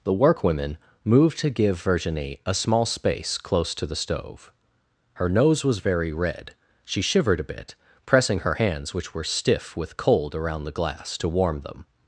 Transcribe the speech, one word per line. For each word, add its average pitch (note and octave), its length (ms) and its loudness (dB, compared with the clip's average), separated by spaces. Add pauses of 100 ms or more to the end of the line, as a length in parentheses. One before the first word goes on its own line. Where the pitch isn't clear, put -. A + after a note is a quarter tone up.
The G2 100 0
workwomen F#2 640 2 (260)
moved C#3 360 4
to D#3 100 0
give G#2 320 0
Virginie D#2 640 -2
a F#2+ 80 -2
small A2+ 320 0
space - 520 -4
close - 380 -2
to - 100 -6
the D2+ 100 -8
stove. - 560 -8 (640)
Her F#2 160 -2
nose C#3 340 4
was B2 160 0
very E2+ 320 0
red, D#2+ 440 -4 (280)
she - 180 -4
shivered G#2+ 380 2
a - 40 -6
bit, - 320 -12 (300)
pressing A#2+ 340 4
her D#2+ 160 -2
hands D#2 400 -2
which F2 200 -6
were D#2+ 100 -6
stiff - 520 0
with E2 220 -6
cold D#2 380 2
around D#2+ 280 -4
the D2+ 80 -6
glass - 460 -4
to F2 120 -2
warm E2 320 0
them. - 240 -14 (220)